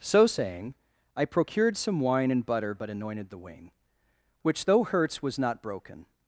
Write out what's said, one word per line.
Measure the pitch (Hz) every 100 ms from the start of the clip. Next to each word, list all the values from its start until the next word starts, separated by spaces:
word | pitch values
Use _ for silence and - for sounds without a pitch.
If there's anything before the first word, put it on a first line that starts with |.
So | - 202
saying, | 220 - 104 87 110 - _ _ _ -
I |
procured | 147 175 156 208 226 208
some | - 175
wine | 127 131 131
and | 127 117
butter | 113 107
but | 98 107
anointed | 104 107 107 95
the | 98
wing, | 90 80 85 _ _ _ _ _ _ _
which | 160 151
though | - 208
hurts | 208 185 156 -
was | 143 123
not | 123 113
broken. | 110 95 - 90 82 _